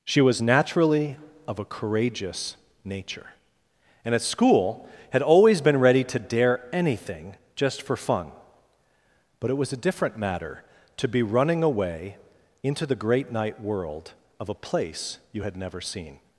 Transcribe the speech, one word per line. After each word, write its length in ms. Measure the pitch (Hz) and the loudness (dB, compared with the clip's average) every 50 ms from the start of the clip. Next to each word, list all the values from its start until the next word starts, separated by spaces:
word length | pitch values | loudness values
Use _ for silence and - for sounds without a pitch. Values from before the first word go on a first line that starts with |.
| _ | _
She 160 | - - 147 | 0 2 4
was 200 | 135 131 117 107 | 6 6 4 2
naturally 760 | 117 117 123 143 156 - - 175 165 156 151 151 151 147 131 - - - - - _ | 2 4 4 4 2 2 0 2 2 2 2 0 -2 -4 -8 -14 -18 -20 -20 -16 _
of 120 | - 104 107 | -10 -8 -8
a 60 | 101 | -8
courageous 880 | _ - - 117 107 107 110 120 123 110 - 101 90 82 - - - - _ _ _ _ _ _ | _ -8 -8 -4 -2 0 0 0 0 -2 -4 -8 -8 -8 -8 -10 -10 -12 _ _ _ _ _ _
nature, 500 | 98 98 98 92 - - - - - - _ _ _ _ _ _ _ _ _ _ _ _ _ _ | -10 -10 -10 -10 -12 -14 -14 -16 -20 -20 _ _ _ _ _ _ _ _ _ _ _ _ _ _
and 120 | 117 117 | 0 0
at 60 | 113 | 0
school 680 | - - - - 233 262 208 113 90 95 - - - - - - - _ | 0 -2 0 2 4 6 6 4 4 0 -4 -8 -16 -20 -20 -20 -14 _
had 100 | - 131 | 0 0
always 400 | 131 143 160 185 214 226 220 160 | 4 8 8 8 8 8 6 6
been 180 | 135 151 143 135 | 4 4 4 6
ready 240 | 127 127 127 131 127 | 6 6 6 6 2
to 140 | - - 131 | 0 -4 -6
dare 420 | 101 - 120 117 120 123 127 - - - - | -4 -2 0 2 2 2 2 0 -4 -8 -4
anything 600 | 180 175 160 120 98 - - 90 76 80 98 101 _ _ _ _ | -2 -2 -2 -2 -4 -6 -12 -12 -12 -14 -18 -18 _ _ _ _
just 260 | - 143 131 - - | -2 -2 -2 -2 -6
for 140 | - - 131 | -6 -6 -6
fun, 360 | - - - 123 95 85 73 - - - _ _ _ _ _ _ _ _ _ _ _ _ _ _ _ _ _ _ _ | -4 0 -2 -2 -2 -2 -8 -16 -20 -20 _ _ _ _ _ _ _ _ _ _ _ _ _ _ _ _ _ _ _
but 120 | - 117 | -4 -2
it 40 | 135 | -2
was 180 | 139 139 - 139 | -2 -2 -4 -6
a 40 | |
different 400 | 120 - 180 185 - 175 147 - | -4 -4 -4 -2 -2 -4 -4 -4
matter 460 | 110 104 98 90 85 82 76 67 - _ _ _ _ _ _ _ | -4 -4 -4 -4 -4 -8 -10 -14 -16 _ _ _ _ _ _ _
to 100 | - - | -6 -6
be 140 | 117 107 123 | -2 0 0
running 420 | 117 101 110 123 139 160 170 165 160 | 0 2 2 2 2 2 0 0 0
away 540 | 156 127 104 95 87 82 80 87 98 95 - - _ _ _ _ _ _ _ - | 0 0 0 -2 -4 -6 -8 -12 -14 -16 -18 -20 _ _ _ _ _ _ _ -6
into 220 | 135 147 - 170 | -6 -4 -4 -4
the 100 | 139 131 | -4 -4
great 360 | 101 101 110 120 131 139 - | -4 0 0 0 0 -2 -6
night 280 | 113 110 107 107 - - | -6 -6 -6 -6 -8 -8
world 540 | 107 101 104 95 87 78 76 80 80 - - _ _ _ _ _ | -6 -6 -4 -4 -6 -8 -10 -12 -14 -18 -20 _ _ _ _ _
of 100 | 107 - | -10 -10
a 60 | 101 | -10
place 640 | _ - - - 170 107 82 78 - - - - - _ _ | _ -8 -6 -4 -4 -4 -6 -8 -12 -12 -12 -14 -16 _ _
you 120 | - 107 | -10 -8
had 140 | 101 104 90 | -8 -8 -8
never 260 | 92 95 92 92 90 | -8 -10 -10 -10 -10
seen. 380 | - - - 101 82 76 67 - _ _ _ | -12 -10 -10 -12 -12 -14 -18 -20 _ _ _